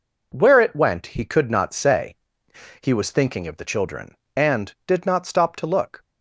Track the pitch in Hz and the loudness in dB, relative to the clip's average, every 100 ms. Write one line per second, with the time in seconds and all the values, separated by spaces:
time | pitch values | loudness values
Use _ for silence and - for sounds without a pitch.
0 | _ _ _ 127 220 269 220 147 143 87 | _ _ _ 2 6 6 4 2 0 0
1 | - - 113 160 127 110 90 - 143 101 | -6 -10 0 0 2 0 0 0 2 2
2 | 57 _ _ _ _ - - - - 117 | -2 _ _ _ _ -20 -20 -8 -2 -2
3 | 98 - 131 101 85 76 - 110 90 65 | 0 -2 -2 -4 -10 -10 -6 -4 -4 -6
4 | - _ _ - 151 123 101 _ - 180 | -14 _ _ -2 0 -2 -6 _ -4 -2
5 | 190 180 175 180 170 - 160 180 - - | 0 -4 -2 0 0 -2 -4 -4 -4 -12
6 | _ _ | _ _